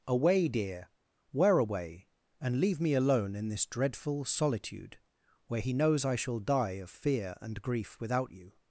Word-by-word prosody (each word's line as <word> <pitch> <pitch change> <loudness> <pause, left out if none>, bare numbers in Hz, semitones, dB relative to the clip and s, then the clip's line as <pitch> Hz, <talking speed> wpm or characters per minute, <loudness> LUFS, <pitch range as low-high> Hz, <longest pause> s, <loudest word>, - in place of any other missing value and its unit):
'Away, 165 +8 +4
dear! 100 - -4 0.4
where 180 +6 +5
away? 95 -6 -4 0.3
And 125 0 -1
leave 185 -2 +2
me 155 -4 +3
alone 130 -7 +3
in 110 +1 -4
this 105 -1 0
dreadful 140 +3 -2
solitude, 135 -3 -2 0.5
where 115 -1 -3
he 130 +3 -2
knows 150 +1 +3
I 130 -2 +1
shall 120 -1 -2
die 105 -5 0
of 90 - -13
fear 105 -6 -2
and 110 -2 -9
grief 115 -5 -4
without 125 +2 -1
you? 95 +1 -19
125 Hz, 165 wpm, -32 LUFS, 105-140 Hz, 0.5 s, where